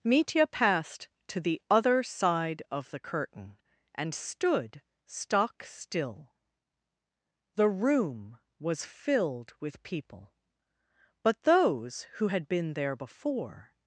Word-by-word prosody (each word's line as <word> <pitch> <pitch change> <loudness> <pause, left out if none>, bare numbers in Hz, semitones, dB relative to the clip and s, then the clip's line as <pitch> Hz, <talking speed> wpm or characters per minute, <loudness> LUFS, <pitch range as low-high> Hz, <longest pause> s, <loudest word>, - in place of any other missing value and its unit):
Mitya 310 +6 +5
passed 195 - +1 0.2
to 190 - -4
the 170 -2 -1
other 250 +5 +6
side 165 -8 0
of 140 -1 -5
the - - -9
curtain 100 0 -7 0.4
and 150 +2 -4
stood 145 - -1 0.2
stock 205 +8 0
still. - - -7 1.2
The 210 0 +5
room 190 - 0 0.2
was 160 0 -3
filled 145 - -1
with 150 -1 -9
people, 115 - -10 0.9
but 225 0 +2
those 140 - +4
who 215 -1 0
had 190 -7 -2
been 170 -4 -1
there 140 -2 -2
before. 235 - -7
170 Hz, 115 wpm, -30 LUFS, 140-225 Hz, 1.2 s, other